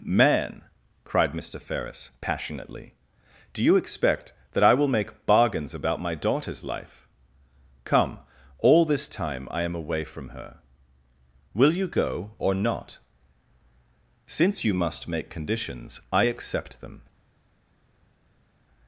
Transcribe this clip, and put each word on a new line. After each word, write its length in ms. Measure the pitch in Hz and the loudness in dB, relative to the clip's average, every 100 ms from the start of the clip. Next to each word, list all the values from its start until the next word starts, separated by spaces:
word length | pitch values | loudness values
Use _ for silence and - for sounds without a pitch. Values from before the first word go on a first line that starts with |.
Man!' 600 | - 95 139 123 62 - - _ _ _ | 0 4 4 4 -2 -10 -20 _ _ _
cried 320 | - 92 80 | -2 0 0
Mister 240 | 80 - 76 | -2 -8 -12
Ferris, 500 | - 76 58 - - _ | -6 -6 -6 -10 -14 _
passionately, 720 | - 76 - 73 50 57 52 _ _ _ _ - _ | -6 -6 -6 -10 -12 -14 -16 _ _ _ _ -20 _
do 80 | 107 | 0
you 140 | 127 | 2
expect 580 | 190 - - 110 76 - _ _ | 2 0 0 2 0 -6 _ _
that 100 | 101 | 4
I 100 | 104 | 6
will 140 | 131 143 | 6 4
make 400 | 120 104 - - | 2 -2 -6 4
bargains 480 | 107 117 92 76 | 4 4 0 -6
about 260 | 80 80 82 | -4 -2 -2
my 140 | 87 | -4
daughter's 480 | 80 104 139 147 78 | -2 0 -2 -4 -8
life? 440 | 71 53 50 - _ _ _ _ _ _ _ _ | -8 -8 -10 -20 _ _ _ _ _ _ _ _
Come, 320 | - 135 78 55 - - - - | 0 2 2 -4 -18 -20 -20 2
all 260 | 120 160 | 6 6
this 240 | 156 143 - | 6 0 -2
time 400 | - 80 65 65 | -4 -4 -4 -6
I 100 | 85 | -4
am 140 | 85 | -2
away 280 | 85 76 80 | -4 -2 -4
from 260 | 78 80 65 | -4 -10 -12
her; 280 | 65 50 - _ _ _ _ _ _ _ _ _ | -12 -14 -18 _ _ _ _ _ _ _ _ _
will 200 | 104 143 | 4 4
you 140 | 175 190 | 4 -2
go, 440 | - 71 69 104 - | 0 0 -2 -8 -2
or 160 | 95 | 0
not? 420 | 95 113 80 - - _ _ _ _ _ _ _ _ _ _ _ _ | 2 0 -2 -8 -20 _ _ _ _ _ _ _ _ _ _ _ _
Since 400 | - - 180 202 | -4 2 2 2
you 80 | 113 | 0
must 340 | 92 85 - - | 2 0 -2 -4
make 220 | 82 - | -6 -6
conditions, 720 | 82 78 110 - 64 57 - _ | -8 -4 -4 -6 -10 -12 -14 _
I 120 | 95 | 0
accept 580 | 117 120 - 82 - - | 0 -2 -4 -4 -6 -16
them. 220 | 57 53 - _ _ _ _ _ _ _ _ _ _ _ _ _ _ _ _ _ | -16 -16 -20 _ _ _ _ _ _ _ _ _ _ _ _ _ _ _ _ _